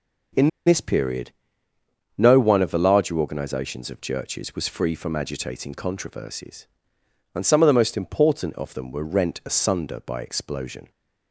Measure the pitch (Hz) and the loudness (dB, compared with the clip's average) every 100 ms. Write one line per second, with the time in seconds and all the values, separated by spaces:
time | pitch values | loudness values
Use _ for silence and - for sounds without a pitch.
0 | _ _ _ - 147 _ 175 170 - 87 | _ _ _ 2 2 _ 2 2 2 0
1 | 65 64 60 _ _ _ _ _ _ _ | 0 -4 -8 _ _ _ _ _ _ _
2 | _ - 113 135 107 98 90 85 92 101 | _ 4 6 8 6 4 2 2 4 4
3 | 92 82 73 76 69 67 69 65 62 64 | 2 -2 -2 -4 -4 -4 -6 -10 -12 -12
4 | - 65 - - - - - - 87 80 | -6 -6 -6 -10 -10 -8 -8 -2 -2 -2
5 | 85 78 76 71 - 64 71 69 92 98 | -4 -4 -6 -6 -8 -8 -10 -6 -6 -6
6 | - - 55 - - - - _ _ _ | -10 -12 -12 -14 -14 -20 -20 _ _ _
7 | _ _ _ - 98 156 160 127 110 104 | _ _ _ -6 2 6 6 6 2 -2
8 | 92 - 156 143 85 - 69 - 65 69 | -6 2 2 2 -6 -6 -10 -8 -8 -8
9 | 78 95 87 - - - - 92 69 58 | -2 0 0 -4 -6 -2 0 -2 -4 -8
10 | - 62 58 - - 69 64 52 50 _ | -8 -8 -6 -10 -6 -8 -8 -12 -18 _
11 | _ _ _ | _ _ _